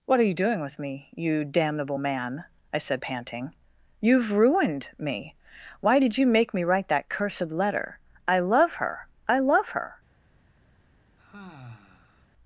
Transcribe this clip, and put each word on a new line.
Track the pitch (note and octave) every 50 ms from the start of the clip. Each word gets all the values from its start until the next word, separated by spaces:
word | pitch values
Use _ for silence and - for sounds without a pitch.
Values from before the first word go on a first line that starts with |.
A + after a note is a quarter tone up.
| _
"'What | - C4 A#3+
are | A#3
you | G3+ E3+
doing | D#3+ F#3 A3+ A#3 F3
with | D3 C#3 - -
me, | D3 C#3 C3+ C3 - _
you | - - E3 E3 D#3 D3+ D3+
damnable | C#3+ C#3+ F3 D#3 D3+ D3+ D3+ C#3+ C#3 C#3+
man?' | C#3 C#3 C#3 C#3 C3 B2 B2 B2+ D#3+ E3+ - _ _ _ _
I | -
said | D3+ - - C#3 B2+
panting. | - - C3 B2 A#2+ - - A#2+ B2+ D#3+ - _ _ _ _ _ _ _ _ _
'You've | G#3 A3+ B3+ C4 A#3+ G#3+
ruined | G#3 G#3 A3 B3+ D#4 G4 E4 F#3+ D3 C#3 - - - -
me! | D#3 D3 A#2+ G2+ - D#3 - _ _ - - - - - - -
Why | - G#3 B3 C#4+
did | C4+ B3 G#3 C4
you | C4+
make | B3+ A3 A3 A#3 -
me | - F#3+ F3
write | E3+ F#3 G3 F#3+ -
that | D3+ C#3 - _
cursed | - - G3+ G3+ - - F3+ D#3
letter? | D#3+ E3 G3 G#3 E3 - - - - - _ _ _ - _ -
I | F#3 F#3
love | F3+ F3+ G#3+ C4 E4+ E4 -
her! | - - - D#2+ - - _ _ _ _ -
I | A#3+ C4+
love | C4+ C4 D4+ F#4 G#4+ -
her!' | - - - - - _ _ _ _ _ _ _ _ _ _ _ _ _ _ _ _ _ _ _ _ _ _ _ _ _ _ _ - G3+ G3 F#3 D#3+ C#3 B2+ B2 A2+ G#2+ G2+ F#2+ - _ _ _ _ _ _ _ _ _ _